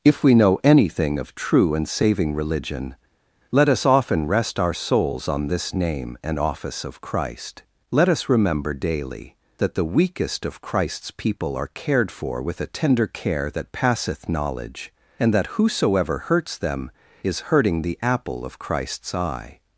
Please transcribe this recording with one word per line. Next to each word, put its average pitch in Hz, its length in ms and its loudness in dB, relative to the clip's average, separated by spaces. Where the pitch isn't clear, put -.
If - 200 6
we 135 100 8
know 101 300 6
anything 87 560 4
of - 160 -10
true 92 400 2
and 78 120 -2
saving 95 460 0
religion, 73 640 -4
let 143 180 4
us 127 160 0
often 117 420 2
rest 104 320 -2
our 87 140 0
souls 76 560 -2
on 73 180 -2
this 85 240 -4
name 73 500 -2
and 80 160 -4
office 73 460 -4
of - 160 -12
Christ. - 640 -8
Let 170 200 2
us - 180 -2
remember 80 460 2
daily, 67 600 -6
that 98 160 0
the 87 100 0
weakest 143 580 0
of - 180 -8
Christ's - 500 -4
people 82 440 -4
are 69 140 -4
cared 123 400 0
for 64 320 -6
with 78 180 -6
a 73 80 -4
tender 123 380 2
care 76 460 -4
that - 200 -8
passeth - 560 -2
knowledge, 67 640 -6
and 117 160 4
that - 180 0
whosoever 95 640 2
hurts - 400 -2
them 67 320 -6
is - 300 -4
hurting 101 320 4
the 87 180 -4
apple 117 420 -4
of 65 140 -10
Christ's - 560 -6
eye. 69 460 -6